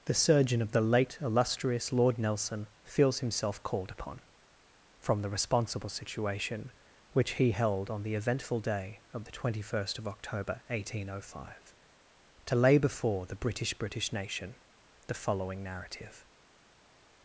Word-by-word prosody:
The - - 0
Surgeon 130 -7 +6
of 110 - -5
the 115 - +4
late 120 +3 +4
illustrious 125 +2 +1
Lord 125 -1 +5
NELSON 105 -1 -1 0.2
feels 135 -2 +4
himself 110 -5 -2
called 95 - -4
upon, - - -11 0.8
from 105 - 0
the 100 - -3
responsible 105 +1 0
situation 100 0 -4 0.4
which - - +2
he 125 -2 +4
held 105 -5 0
on 105 -2 -5
the 110 0 -3
eventful 120 +2 -1
day 105 0 -4
of 120 -4 -8
the - - -17
twenty 110 -4 -4
first 105 -3 -2
of 110 - -10
October 100 0 -6
eighteen 105 -3 -4
oh 100 0 -8
five, - - -15 0.7
to - - -1
lay 130 +4 +9
before 115 -10 0
the 95 - -9
British 110 0 -2
British - - -3
Nation - - -5 0.5
the - - -4
following 95 -1 -3
Narrative. 95 -2 -11
110 Hz, 145 wpm, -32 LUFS, 100-120 Hz, 0.8 s, lay